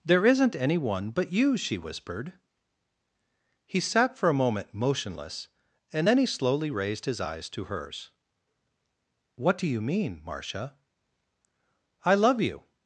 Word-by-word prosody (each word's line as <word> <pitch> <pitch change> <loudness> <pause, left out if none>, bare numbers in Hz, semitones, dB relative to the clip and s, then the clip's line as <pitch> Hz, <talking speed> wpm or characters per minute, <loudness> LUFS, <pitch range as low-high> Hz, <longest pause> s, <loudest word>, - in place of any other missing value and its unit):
'There 180 +4 +5
isn't 260 0 +6
any 140 +7 +1
one 105 - -3
but 180 +8 -2
you,' 255 +6 +3
she 115 - -2
whispered. 85 -3 -9 1.3
He 185 - -1
sat 230 +8 +3
for 185 -9 +3
a - - +3
moment, 125 -6 0
motionless, 105 - -3 0.5
and 155 +5 +3
then 240 +5 +7
he 260 - +4
slowly 145 - 0
raised 105 -3 -4
his 130 -5 -3
eyes 80 0 -6
to - - -8
hers. - - -9 1.2
'What 180 +3 +2
do 180 -1 -2
you 120 -7 -2
mean, 120 - -2
Marcia?' 130 +9 -8 1.3
'I 185 +2 +7
love 230 +4 +5
you. - - -2
155 Hz, 145 wpm, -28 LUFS, -, 1.3 s, then